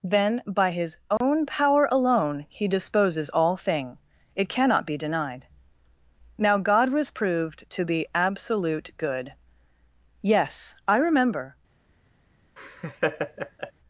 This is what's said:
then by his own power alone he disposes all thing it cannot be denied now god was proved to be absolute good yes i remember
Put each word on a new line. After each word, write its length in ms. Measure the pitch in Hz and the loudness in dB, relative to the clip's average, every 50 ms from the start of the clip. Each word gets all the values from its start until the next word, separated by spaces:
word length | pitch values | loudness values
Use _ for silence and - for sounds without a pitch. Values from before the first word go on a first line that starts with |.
| - | -2
then 380 | 175 202 202 202 208 233 247 - | 2 2 2 2 2 0 -2 -6
by 240 | - 185 208 190 185 | -4 0 2 2 2
his 260 | 170 175 170 160 - - _ _ | 0 -2 -4 -4 -6 -10 _ _
own 340 | 208 220 247 269 294 320 302 | -2 0 2 2 2 0 0
power 420 | - - - 285 285 285 294 294 - | -2 0 0 2 4 4 4 4 2
alone 560 | - 269 254 254 247 214 160 147 190 185 185 _ | 2 2 2 4 2 2 2 0 -2 -6 -10 _
he 180 | - - 208 | -6 -4 -2
disposes 640 | 196 190 190 - - - 214 202 190 160 160 151 - | 0 0 0 -2 0 2 2 2 2 0 -2 -4 -2
all 260 | - 165 160 165 185 | 0 2 2 2 0
thing 440 | 185 - 196 170 147 131 123 120 - _ _ _ _ _ _ _ | -2 -2 -2 -2 -2 -4 -8 -14 -18 _ _ _ _ _ _ _
it 140 | - 196 - | -6 -4 -4
cannot 380 | - 247 262 262 202 156 165 | 0 0 2 2 2 2 0
be 100 | - 151 | -2 -6
denied 480 | 143 156 151 160 165 151 135 123 127 - _ - - _ _ _ _ _ _ _ _ _ _ _ _ - - - - | -6 -4 -4 -4 -4 -4 -6 -8 -14 -16 _ -20 -20 _ _ _ _ _ _ _ _ _ _ _ _ -20 -20 -6 -2
now 180 | 214 208 202 | 2 2 2
god 340 | 202 180 208 202 220 254 262 | 2 2 2 4 4 4 2
was 200 | 262 302 294 - | 2 0 -2 -2
proved 600 | _ - 220 190 170 165 165 160 - - - _ | _ -2 -2 0 0 0 -2 -4 -6 -14 -16 _
to 120 | - - 180 | -4 -4 -2
be 240 | 165 170 165 156 - - | 0 -2 -2 -2 -2 -2
absolute 760 | 175 180 190 202 - - - 226 208 175 160 156 156 - - _ | 0 0 0 0 -2 -2 0 0 0 0 -2 -2 -4 -6 -12 _
good 380 | - 160 147 131 131 127 139 131 _ _ _ _ _ _ _ _ _ _ _ _ _ _ _ _ _ | -4 -4 -4 -4 -4 -8 -10 -16 _ _ _ _ _ _ _ _ _ _ _ _ _ _ _ _ _
yes 560 | - 196 214 196 147 - - - - - - - _ | 0 2 4 4 2 0 -2 -4 -4 -4 -6 -4 _
i 80 | - 208 240 | 2 2 2
remember 580 | 302 339 320 262 254 247 185 143 127 135 - _ _ _ _ _ _ _ _ _ _ _ _ _ _ _ _ _ _ _ _ - - - - - - 151 - - - 151 - - 151 - _ - - - _ - - - _ _ _ | 2 2 2 2 2 2 0 -4 -8 -10 -16 _ _ _ _ _ _ _ _ _ _ _ _ _ _ _ _ _ _ _ _ -20 -20 -20 -16 -14 -14 -14 -4 -2 -2 -2 0 -4 -8 -8 _ -12 -12 -12 _ -16 -16 -16 _ _ _